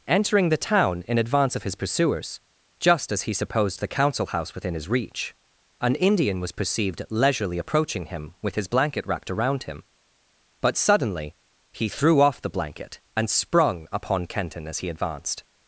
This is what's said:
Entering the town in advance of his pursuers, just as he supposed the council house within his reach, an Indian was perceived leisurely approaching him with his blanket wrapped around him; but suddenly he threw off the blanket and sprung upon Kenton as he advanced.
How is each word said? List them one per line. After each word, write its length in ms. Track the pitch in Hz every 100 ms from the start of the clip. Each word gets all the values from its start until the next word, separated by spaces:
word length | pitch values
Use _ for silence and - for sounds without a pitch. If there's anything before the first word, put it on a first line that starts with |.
| -
Entering 420 | 175 208 202 175
the 80 | 151
town 460 | - 208 117 87 90
in 100 | 117
advance 380 | 117 143 135
of 80 | 110
his 120 | 98
pursuers, 640 | - 98 - 165 85 - - _ _ _ _
just 320 | 175 170 -
as 120 | 104
he 100 | -
supposed 460 | 104 101 113 104 -
the 80 | 104
council 400 | - 143 135 98
house 280 | 87 80
within 180 | 92 92
his 160 | 82 78
reach, 460 | 123 107 - - - _ _ _ _
an 160 | 123
Indian 440 | 135 185 202 120 92
was 120 | 90
perceived 520 | - 123 - 98 85 -
leisurely 500 | 110 135 139 98 87
approaching 480 | - 156 156 98 82
him 260 | 85 76 -
with 140 | 104
his 120 | 107 95
blanket 380 | 123 147 110
wrapped 240 | 95 82 -
around 360 | 95 123 139
him; 180 | - 76 - _ _ _ _ _ _ _
but 160 | 120
suddenly 600 | - - 202 120 85 76 _ _ _ _
he 160 | -
threw 360 | 110 - 151 151
off 200 | 143 -
the 140 | 92
blanket 460 | 92 76 - - - _ -
and 120 | 110
sprung 600 | - - 170 143 87 78
upon 340 | 101 - 95
Kenton 440 | 87 - 87 85 78
as 100 | 78
he 100 | 90
advanced. 540 | 80 85 73 - - _ _